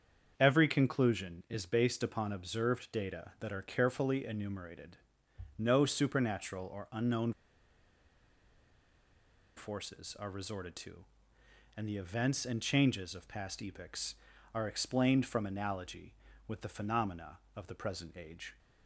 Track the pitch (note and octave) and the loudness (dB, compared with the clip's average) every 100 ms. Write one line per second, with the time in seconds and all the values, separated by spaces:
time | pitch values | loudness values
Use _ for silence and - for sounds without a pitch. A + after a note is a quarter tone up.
0 | _ _ _ _ C3+ C#3+ D3+ - C3 - | _ _ _ _ 8 8 6 6 4 6
1 | B2 G2+ F#2+ E2+ - A2+ F#2 A#2 A#2+ - | 4 4 -2 -10 -8 -8 0 4 4 2
2 | - - G#2 G2+ F2 A2+ A#2 B2 - A2+ | -2 -2 -2 -4 -6 -2 0 0 -2 -4
3 | G2 E2+ - - A2 G2 - - B2 - | -4 -8 -12 -10 -8 -6 -4 2 2 2
4 | C3+ C3+ B2 G#2+ G2+ G2 F2 E2+ E2 F#2 | 0 0 -2 -4 -4 -6 -8 -14 -16 -20
5 | _ _ _ - - - A2+ C3 C#3 - | _ _ _ -18 -14 -2 4 6 6 4
6 | C#3+ C#3 A#2+ G2 - F#2+ F#2 G2+ - A2+ | 2 4 2 0 -6 -8 -8 -10 -8 0
7 | A#2+ A#2 A#2 - _ _ _ _ _ _ | 2 2 0 -2 _ _ _ _ _ _
8 | _ _ _ _ _ _ _ _ _ _ | _ _ _ _ _ _ _ _ _ _
9 | _ _ _ _ _ - - G2+ - - | _ _ _ _ _ -14 -8 -6 -8 -10
10 | F2+ - G2+ G2 F#2+ G2+ F2 - F#2 E2+ | -12 -8 -8 -6 -6 -6 -6 -10 -14 -16
11 | - _ _ _ - - _ - G#2+ G#2 | -20 _ _ _ -20 -20 _ -6 -4 -4
12 | F2+ A2+ B2+ C#3 B2 A2+ - C#3 C#3 G2 | -2 0 2 2 -2 -4 2 6 4 4
13 | F#2 - - G#2+ F#2+ - G2+ F2+ F2 - | -6 -10 -10 -8 -8 -8 -10 -10 -12 -8
14 | - - - - - A2+ G#2+ - - B2+ | -8 -10 -20 -20 -8 -4 -4 -4 0 4
15 | B2+ C3+ B2 A#2 G2+ G2 G2+ F#2+ F2+ F2 | 6 4 2 -2 -2 -2 -2 -4 -6 -12
16 | F2 - - - - A2 A2 - G#2 A#2 | -16 -20 -20 -18 -10 -8 -8 -6 0 2
17 | G#2+ E2+ D#2 D#2 _ - - - G#2+ E2+ | 0 -4 -12 -16 _ -16 -14 -8 -6 -6
18 | E2 F2+ D#2+ E2+ - - _ _ | -10 -12 -14 -14 -14 -16 _ _